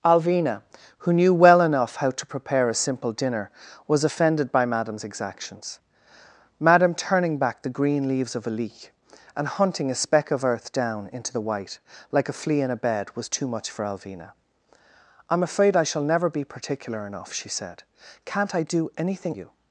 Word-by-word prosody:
Alvina, 170 0 +3 0.4
who 175 - +1
knew 180 +2 +6
well 175 0 +10
enough 135 -8 +1
how 135 - +1
to 130 - -6
prepare 135 -2 0
a 115 - -3
simple 125 -4 -1
dinner, 115 -3 -4 0.4
was 150 0 +2
offended 155 -3 +2
by 130 -2 +4
Madame's 115 -2 -4
exactions. 105 -2 -9 0.8
Madame 175 +2 +6
turning 180 -3 +1
back 135 - -2
the 135 - -5
green 140 +1 0
leaves 130 -2 -2
of 120 -1 -6
a - - -3
leek, 110 -1 -8 0.4
and 145 0 -3
hunting 175 -7 0
a - - -4
speck 150 +5 +2
of 140 -3 -1
earth 120 -3 -1
down 110 -6 -3
into 125 -3 -7
the - - -4
white, 105 -4 -6 0.3
like - - +1
a - - -4
flea 150 -2 -1
in 130 -2 -1
a - - -2
bed, 110 -3 -3
was 120 -2 -7
too 140 - -2
much 115 -4 -6
for 105 - -6
Alvina. 95 -3 -10 1.0
"I'm 170 +2 +2
afraid 200 +2 +3
I 165 - +5
shall 155 0 -2
never 165 +3 +1
be 150 -2 -4
particular 125 -6 -8
enough," 100 0 -12
she - - -6
said. - - -7 0.4
"Can't 200 -1 -2
I 165 - +1
do 165 0 -2
anything 180 0 -4
you?" - - -12
140 Hz, 185 wpm, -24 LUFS, 115-170 Hz, 1.0 s, well